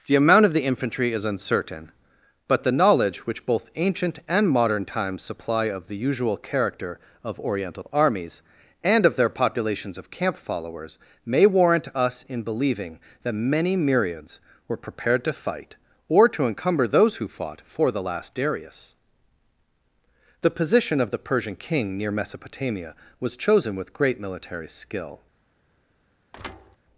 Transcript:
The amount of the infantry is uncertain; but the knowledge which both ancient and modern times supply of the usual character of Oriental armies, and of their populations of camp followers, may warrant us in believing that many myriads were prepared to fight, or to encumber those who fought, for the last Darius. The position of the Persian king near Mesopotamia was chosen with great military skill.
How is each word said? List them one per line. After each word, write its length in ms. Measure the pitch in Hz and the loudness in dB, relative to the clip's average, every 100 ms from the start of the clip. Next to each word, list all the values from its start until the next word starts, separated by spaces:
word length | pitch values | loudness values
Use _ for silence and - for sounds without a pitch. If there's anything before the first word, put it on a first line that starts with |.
| - | 4
The 80 | |
amount 300 | 139 147 196 | 4 8 8
of 80 | 208 | 6
the 100 | 156 | 2
infantry 500 | 135 123 120 - 120 | 0 -2 -4 -2 -2
is 120 | 110 | -2
uncertain; 640 | 107 101 - 110 - 80 80 _ _ _ _ _ - | -4 -6 0 -2 0 -12 -14 _ _ _ _ _ -2
but 160 | 131 | 0
the 80 | 131 | 2
knowledge 560 | 131 196 156 104 - - | 4 4 4 2 -2 -8
which 180 | 110 | -6
both 240 | - 113 - | -2 -2 -2
ancient 420 | - 185 170 180 - - | -4 -2 0 -4 -6 -2
and 220 | 185 202 | 0 4
modern 340 | 131 113 104 | 4 2 0
times 380 | 95 113 98 92 | -2 -4 -4 -6
supply 440 | - 107 - 113 | -10 -8 -2 0
of 240 | 110 98 87 | 0 -4 -8
the 80 | 104 | -4
usual 400 | 131 123 120 101 | -2 0 -2 -2
character 640 | - 139 110 - 90 85 _ _ | -2 -2 -2 -4 -10 -10 _ _
of 160 | 117 - | -10 -6
Oriental 480 | 131 98 92 - - | -4 -4 -4 -10 -4
armies, 480 | 147 151 101 85 - _ _ _ _ | 2 2 2 -8 -14 _ _ _ _
and 220 | 175 226 | 2 4
of 100 | 175 | 2
their 140 | 127 117 | 2 0
populations 720 | - 123 - 110 101 104 90 | 2 0 0 -2 -4 -6 -12
of 100 | - | -16
camp 280 | - 185 - | -4 -4 -4
followers, 600 | - 90 82 82 80 - _ _ | -6 -6 -6 -10 -12 -16 _ _
may 220 | - 131 | -2 4
warrant 420 | 202 190 175 170 147 | 6 6 4 4 0
us 320 | 135 127 - - | -2 -2 -2 -8
in 140 | 123 | -6
believing 560 | 110 110 139 110 87 80 - - | -4 0 0 0 -6 -12 -20 -8
that 140 | 123 | -6
many 400 | 107 120 151 180 | -2 0 0 0
myriads 640 | 190 143 131 95 82 76 - _ _ _ | 2 2 2 2 -4 -12 -20 _ _ _
were 100 | 117 | -8
prepared 460 | - - 117 123 | -8 -4 0 0
to 100 | 160 | 0
fight, 440 | - - 78 - - _ _ _ | -6 -8 -8 -14 -20 _ _ _
or 180 | 165 233 | 4 4
to 200 | - 127 | 2 -2
encumber 400 | 101 180 165 117 | 0 -2 0 2
those 300 | 143 117 - | 4 4 2
who 100 | 101 | -8
fought, 340 | - 80 76 | -6 -8 -10
for 280 | - - 147 | -14 0 0
the 100 | 101 | 0
last 320 | 92 85 - | -4 -6 -6
Darius. 640 | - 143 104 78 - - _ _ _ _ _ _ _ _ _ _ _ _ _ _ _ | -4 -4 -4 -10 -18 -20 _ _ _ _ _ _ _ _ _ _ _ _ _ _ _
The 80 | 165 | -2
position 500 | - 156 233 - 147 | 0 2 2 2 0
of 120 | 120 | 0
the 80 | - | -4
Persian 360 | - 131 107 | -2 -2 -2
king 400 | 92 - 156 101 | -10 -4 -2 -2
near 160 | 95 107 | -4 -2
Mesopotamia 840 | 104 - - - - 131 101 80 - - _ | -2 -4 -10 -16 -6 -4 -4 -8 -16 -20 _
was 180 | 123 - | -6 -2
chosen 380 | - 214 117 | 2 4 2
with 180 | 95 90 | -6 -8
great 260 | - 139 123 | 0 0 0
military 480 | 101 90 - 87 78 | -6 -8 -8 -10 -10
skill. 540 | - - 101 78 - _ _ _ _ _ _ _ _ _ _ _ - - - - _ _ | -12 -8 -8 -8 -14 _ _ _ _ _ _ _ _ _ _ _ -16 -16 -16 -20 _ _